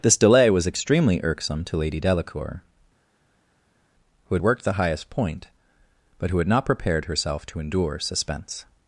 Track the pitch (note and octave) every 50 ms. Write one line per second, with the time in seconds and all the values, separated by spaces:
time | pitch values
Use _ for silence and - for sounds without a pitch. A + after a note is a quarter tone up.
0 | - A#2 - - A2 G#2 A#2 C3 B2+ A2+ F#2+ F2+ E2+ F2+ - - - - C#3+ E3+
1 | E3 A2+ F2+ - - E2 D2+ - - - D2+ D#2 E2 - - D#2+ D#2 D#2 D2+ D#2
2 | D2 F#2 F#2 E2+ D#2+ - - D2 - C#2+ D2+ F2+ _ _ _ _ _ _ _ _
3 | _ _ _ _ _ _ _ _ _ _ _ _ _ _ _ _ _ _ _ _
4 | _ _ _ _ _ _ - F2+ E2+ A2 B2+ - - A2 F#2+ G2+ F#2 E2+ D#2 D#2
5 | - _ - - A#2 E2 D2+ - - _ _ _ _ _ _ _ _ _ _ _
6 | _ _ _ _ - F2 F#2 F2+ E2 F2+ A2 C3 - - C3+ - - G2 E2 D#2
7 | D2+ - - - - - D2 D2 - - - E2 D2+ D2+ E2 F#2 F2 D2+ C#2+ C#2+
8 | - - F2+ - - - D2+ C#2 - - - - - _ _ _ _